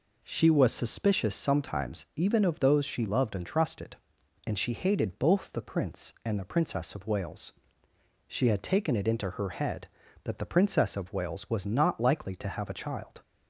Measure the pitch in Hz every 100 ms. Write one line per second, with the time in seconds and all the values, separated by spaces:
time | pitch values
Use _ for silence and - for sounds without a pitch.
0 | _ _ - - 160 151 127 - 117 -
1 | 202 190 107 - - 143 143 71 64 -
2 | - - 185 220 196 - 135 147 139 -
3 | 107 110 123 92 87 156 160 - - -
4 | _ _ _ _ - 104 - 113 185 196
5 | 107 - 139 196 - - - 175 85 -
6 | - _ 117 104 90 170 165 87 80 98
7 | 110 104 85 82 - _ _ _ _ _
8 | _ _ _ - 123 104 - 196 208 113
9 | 98 113 95 - 101 - 139 85 - _
10 | - - - 101 - 175 196 - 110 101
11 | 90 98 87 82 - 107 98 117 165 -
12 | 120 - - 95 101 - 101 98 - 131
13 | - - _ _